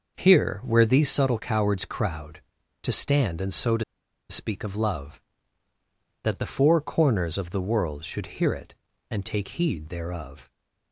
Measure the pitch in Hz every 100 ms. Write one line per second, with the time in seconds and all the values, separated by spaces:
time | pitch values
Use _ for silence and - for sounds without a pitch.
0 | _ - 185 170 90 98 120 117 113 135
1 | 147 - 135 113 - 110 104 98 - -
2 | 104 78 76 76 _ _ _ _ - -
3 | - 143 110 82 98 - 120 113 110 _
4 | _ _ _ - - 101 104 98 110 78
5 | 71 - _ _ _ _ _ _ _ _
6 | _ _ 110 101 - - 143 165 - -
7 | 151 104 85 80 87 98 92 113 85 73
8 | - - 92 - 165 78 - - _ _
9 | _ 110 - 107 95 - 170 85 78 85
10 | 85 87 67 71 - _ _ _ _